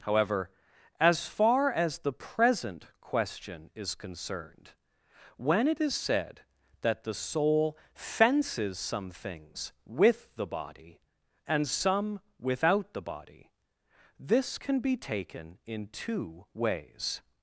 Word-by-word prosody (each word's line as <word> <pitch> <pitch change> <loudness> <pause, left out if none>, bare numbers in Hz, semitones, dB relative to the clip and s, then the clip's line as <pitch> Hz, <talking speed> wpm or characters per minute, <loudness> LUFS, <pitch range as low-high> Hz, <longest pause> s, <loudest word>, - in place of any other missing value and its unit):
However, 105 -3 +1 0.5
as 170 +1 +6
far 255 +6 +4
as 170 - 0
the 140 - -2
present 225 - +1
question 80 -1 -4
is 100 -2 -4
concerned, 90 -3 -9 0.6
when 160 - +3
it 315 0 +1
is 300 -3 +2
said - - -1 0.4
that - - 0
the - - -4
soul 155 0 +2 0.2
fences 225 - +3
some 95 -1 -4
things 85 -4 -9
with - - +4
the - - -3
body, 85 +1 -10 0.5
and 150 -1 +1
some 200 +6 +1 0.2
without 165 - +2
the - - -6
body, - - -12 0.7
this 255 +4 +1
can 275 -2 0
be 260 0 +1
taken 90 - -7
in 110 -3 -7
two 110 - -6
ways. - - -2
150 Hz, 115 wpm, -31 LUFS, -, 0.7 s, as